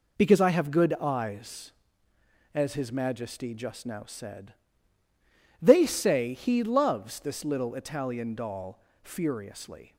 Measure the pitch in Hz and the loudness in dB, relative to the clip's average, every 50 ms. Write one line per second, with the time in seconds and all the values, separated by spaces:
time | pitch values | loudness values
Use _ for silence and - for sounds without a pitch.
0 | _ _ _ - 208 160 202 190 190 185 165 175 156 143 143 170 170 160 156 - | _ _ _ 0 6 6 8 8 8 2 2 2 -2 2 4 4 4 4 2 -2
1 | 160 147 135 123 113 107 101 107 117 - - - - - _ _ _ _ _ _ | -2 -2 -2 -2 -4 -6 -6 -10 -14 -16 -16 -16 -18 -20 _ _ _ _ _ _
2 | _ _ _ _ _ _ _ _ _ _ _ 151 143 135 - 147 135 113 120 135 | _ _ _ _ _ _ _ _ _ _ _ -2 -2 -2 -2 -6 -6 -4 -4 -4
3 | 131 131 127 113 120 113 - - 135 120 113 110 127 117 107 - - 120 110 104 | -2 -2 -4 -4 -8 -12 -10 -10 -10 -10 -8 -8 -8 -10 -10 -10 -10 -10 -10 -10
4 | 110 - - - 123 104 101 101 98 98 - _ _ _ _ _ _ _ _ _ | -12 -14 -14 -12 -12 -12 -12 -14 -18 -20 -20 _ _ _ _ _ _ _ _ _
5 | _ _ _ _ _ _ _ _ _ _ _ _ 165 190 277 359 330 - - - | _ _ _ _ _ _ _ _ _ _ _ _ 8 8 10 10 8 2 0 0
6 | - 208 156 131 120 123 131 - - 247 240 240 233 214 240 269 294 254 139 107 | 2 2 2 2 0 -2 -6 -4 -2 0 0 0 0 2 2 2 2 2 0 -2
7 | 101 110 - - - 147 131 - - 151 143 135 127 120 117 131 127 - 151 147 | -6 -12 -14 -8 -8 -8 -8 -6 -4 -4 -2 -2 -2 -4 -6 -8 -10 -8 -8 -6
8 | 135 127 123 120 117 117 110 113 120 107 98 95 92 92 95 _ _ _ _ _ | -6 -4 -6 -6 -6 -6 -6 -6 -6 -8 -8 -8 -10 -12 -14 _ _ _ _ _
9 | _ - - - 170 151 131 110 101 101 - - - - 85 71 64 - _ | _ -14 -8 -4 -2 -2 -2 -4 -8 -12 -14 -16 -16 -16 -16 -18 -18 -20 _